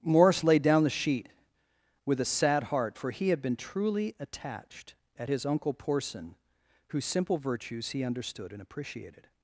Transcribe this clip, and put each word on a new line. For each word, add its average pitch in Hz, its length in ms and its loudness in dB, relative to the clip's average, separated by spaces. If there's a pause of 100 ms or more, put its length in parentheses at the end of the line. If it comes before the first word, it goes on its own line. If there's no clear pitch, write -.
Morris 165 400 6
laid 160 180 6
down 156 220 6
the 147 60 4
sheet 123 400 -2 (760)
with 135 160 2
a 123 40 0
sad 147 400 2
heart, 120 320 -2
for 127 140 -4
he 190 180 -2
had 160 120 2
been 131 140 0
truly 208 640 -4
attached - 760 -12 (220)
at 120 120 -6
his 139 180 -2
uncle 147 280 -2
Porson, 113 640 -6 (520)
whose 147 180 -4
simple 180 320 -2
virtues 120 520 -6
he 135 140 -4
understood 120 480 -6
and 101 100 -14
appreciated. 104 640 -14 (160)